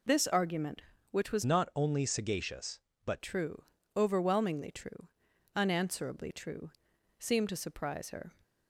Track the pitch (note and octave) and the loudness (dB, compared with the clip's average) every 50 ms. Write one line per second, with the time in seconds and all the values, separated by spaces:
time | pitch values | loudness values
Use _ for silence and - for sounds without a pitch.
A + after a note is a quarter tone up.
0 | _ - C#4 D4+ - - - F#3 F#3 E3 E3+ D#3+ D3+ D3 - - - - - _ | _ 4 4 4 4 4 4 4 4 2 0 -2 -2 -2 -4 -10 -16 -20 -20 _
1 | _ _ - G3 G3+ - - G#3 D3+ B2+ D#3+ F3+ F3 - _ C#3+ D3 D3+ D3 C#3+ | _ _ 0 0 0 2 -2 0 4 4 4 4 4 2 _ 0 2 2 2 2
2 | C#3 B2 - - G#2+ G#2+ G#2 F2+ D#2+ - - B1+ - - - - _ _ _ _ | 0 0 -2 -2 0 0 0 0 0 -4 -8 -8 -10 -10 -10 -12 _ _ _ _
3 | _ - G2+ - - - - F#3+ E3 - - - - _ _ _ _ _ _ G3+ | _ -4 -4 -4 -4 -4 -2 -2 -2 -2 -6 -10 -16 _ _ _ _ _ _ 2
4 | G#3+ G3+ G3+ F#3 F3 F#3 F#3+ G#3+ A3 F#3+ D#3 C#3+ C#3+ B2+ - - - - - - | 2 4 4 2 4 4 4 4 2 2 0 -2 -4 -8 -10 -12 -14 -12 -14 -14
5 | E3+ - _ _ _ _ _ _ _ _ _ G3+ G3+ G3 F3 E3+ F#3 F3+ - - | -18 -20 _ _ _ _ _ _ _ _ _ 0 2 2 4 2 2 0 -2 -4
6 | D3 C3 - - - D3+ - - - E3 - - - D#3+ - _ _ _ _ _ | -6 -6 -6 -8 -10 -10 -10 -10 -10 -8 -8 -8 -10 -14 -16 _ _ _ _ _
7 | _ _ _ _ - - A#3+ A3+ G#3+ G3+ F#3 - - E3 - - D#3+ C#3+ C#3+ - | _ _ _ _ -2 2 2 2 2 0 -2 -6 -6 -8 -6 -6 -6 -4 -4 -6
8 | - - - - - E3+ - _ _ _ _ _ _ | -8 -8 -8 -10 -10 -12 -16 _ _ _ _ _ _